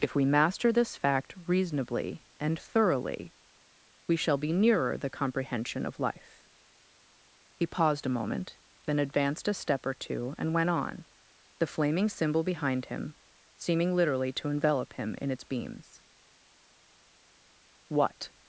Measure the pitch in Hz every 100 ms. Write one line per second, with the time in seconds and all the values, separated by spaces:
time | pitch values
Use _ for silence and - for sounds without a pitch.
0 | 143 143 135 147 160 - 240 233 240 -
1 | 143 135 - 185 170 180 180 147 123 117
2 | 87 - - _ 151 160 - 226 208 135
3 | 85 - 170 _ _ _ _ _ _ _
4 | - 165 - 143 151 175 220 202 127 131
5 | 135 - 135 135 131 120 120 - 147 -
6 | 131 - - - - _ _ _ _ _
7 | _ _ _ _ _ _ 170 - 160 147
8 | 135 123 107 - 185 - _ _ - 147
9 | 143 147 143 151 - 208 - 139 139 131
10 | - 123 123 147 160 165 170 165 - -
11 | - _ _ _ _ _ - - 147 165
12 | 208 - 156 156 165 156 143 127 127 -
13 | 156 - _ _ _ _ - 165 175 180
14 | 160 131 131 - 147 147 151 143 123 -
15 | 107 98 139 131 - 127 78 - - -
16 | _ _ _ _ _ _ _ _ _ _
17 | _ _ _ _ _ _ _ _ _ 147
18 | 139 - - -